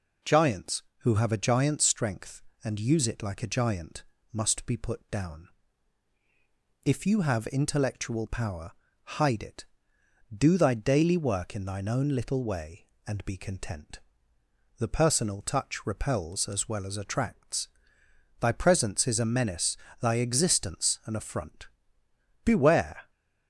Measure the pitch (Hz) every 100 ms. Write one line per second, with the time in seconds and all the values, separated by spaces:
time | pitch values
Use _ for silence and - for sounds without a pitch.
0 | _ _ - 151 160 92 - - _ _
1 | 123 107 113 107 - 120 147 151 - -
2 | 110 90 - - - _ 113 104 110 160
3 | 117 - 104 95 101 - 117 95 78 -
4 | - _ _ 110 110 - - 117 - -
5 | _ 107 90 80 87 _ _ _ _ _
6 | _ _ _ _ _ _ _ _ 143 135
7 | 190 214 156 113 110 135 143 147 131 -
8 | - 113 110 - 113 87 80 - _ _
9 | - - 147 110 - - - _ _ _
10 | _ _ _ 104 143 180 147 117 120 143
11 | 165 175 143 95 87 107 95 95 98 123
12 | 143 131 123 135 117 90 78 85 _ _
13 | - 104 - 95 - 92 - 76 - -
14 | _ _ _ _ _ _ _ _ 110 -
15 | 160 - 104 98 - 139 - - - 101
16 | 143 117 82 98 - 101 - 107 95 101
17 | 101 - 120 - _ - - _ _ _
18 | _ _ _ _ 117 - 175 175 107 -
19 | - 107 113 120 117 85 - - - -
20 | 120 117 123 123 180 - 90 80 - -
21 | - 107 - 107 73 - - _ _ _
22 | _ _ _ _ - 214 135 160 76 -
23 | - _ _ _